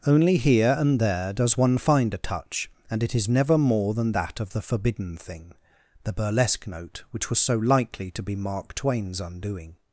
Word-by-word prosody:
Only 160 +5 +6
here 125 -4 +4
and 145 -3 +3
there 95 -4 0
does 120 +4 +2
one 125 0 +4
find 130 -6 +2
a - - -4
touch - - -6 0.2
and 110 +1 -3
it 115 - -2
is 115 -3 0
never 140 +6 +4
more 110 -8 +2
than 115 0 -1
that 105 - -3
of 105 -4 -6
the 110 - -4
forbidden 105 -6 -3
thing, 85 0 -15 0.5
the 110 - -4
burlesque 110 +2 0
note 85 -5 -12
which - - -4
was - - +2
so 120 - +3
likely 115 -5 +1
to - - -8
be 100 +1 -5
Mark 100 -2 -7
Twain's 105 -7 -3
undoing. 90 -2 -9
110 Hz, 195 wpm, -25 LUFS, 95-125 Hz, 0.5 s, Only